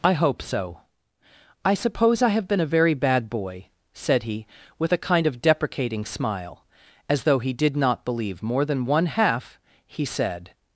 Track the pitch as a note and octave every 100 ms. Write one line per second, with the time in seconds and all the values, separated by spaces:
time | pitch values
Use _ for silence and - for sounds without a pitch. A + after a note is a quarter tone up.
0 | F3+ D#3+ D#3 A#2+ - A2 F#2 E2+ _ _
1 | _ _ _ - _ _ F#3+ G3+ A#3 -
2 | A#3 A#3 A#3+ G#3 F#3 G3 D#3 E3 E3 C#3+
3 | C#3 C3 A2+ A#2 F#2+ F#2 - _ _ -
4 | - B2+ A#2+ G#2+ - - - _ E3 F3
5 | - F3 D#3 B2 D#3+ D#3 C#3+ - B2 G#2+
6 | G#2 - B2 G2 F2 - _ _ _ _
7 | - D3 D#3+ C3+ B2+ A#2+ D3+ C#3+ C3 A#2+
8 | - A#2+ G#2+ F2+ A2 B2 C#3+ C#3 B2 D3+
9 | F3 G#3 G3 A#2+ - - _ _ _ -
10 | C#3+ - A2 F2+ F2 _ _